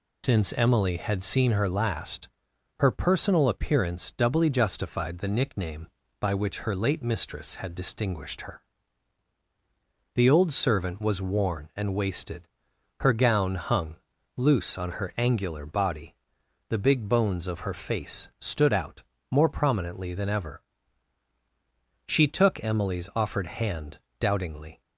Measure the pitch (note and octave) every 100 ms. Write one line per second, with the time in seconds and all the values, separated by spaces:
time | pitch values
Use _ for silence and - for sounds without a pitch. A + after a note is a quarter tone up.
0 | _ _ - A2+ G2+ - A#2 A#2 F#2+ F2
1 | - G2+ - C3 B2+ G#2 G2+ F#2+ G#2+ D#2
2 | - - - _ _ _ _ _ C3+ -
3 | - F#3 - F3+ C3+ - - C#3+ F2 F2
4 | - - A#2+ D#3 D#3+ B2+ G#2+ - F#2 -
5 | E2 F2 G2 G#2+ C#3 - E2+ D#2 D#2+ _
6 | _ _ G2+ G2 G2+ - - F#2+ A2+ D#3
7 | A#2+ A2+ - - - - F2+ F2 F#2 -
8 | G#2 E2+ D2+ - - - _ _ _ _
9 | _ _ _ _ _ _ _ _ _ _
10 | _ - B2 D#3 F#3 - C#3 G2+ F2+ G2+
11 | G#2+ F#2+ F#2+ G#2 G2 D#2 D#2 - G2+ G2
12 | G2 - - D#2 _ _ _ _ _ _
13 | C3+ A2+ B2 G#2+ F#2+ F#2 - G#2+ D#2+ D#2+
14 | _ _ _ - C3 C3 - - F2+ -
15 | G2 - B2 A#2 F#2+ D#2 D2 G2+ F#2+ D2+
16 | C#2 _ _ _ _ _ _ A2 A#2 C3+
17 | G#2 A#2+ G#2+ F2+ F2 E2+ G2+ F#2 - G#2
18 | C#2+ - - _ - - D3 G#2 D#2+ -
19 | _ _ _ C3 D#3 - D3 A2 F2 G2
20 | F2+ F2+ G2+ G#2 E2+ C#2+ _ _ _ _
21 | _ _ _ _ _ _ _ _ _ _
22 | - - D3 - F#3+ - A2 G#2+ G2 F2+
23 | F2 A2+ G#2+ G2+ F2 - A2+ E2 D2 -
24 | _ _ G#2+ G2+ F2 D2+ D#2 - _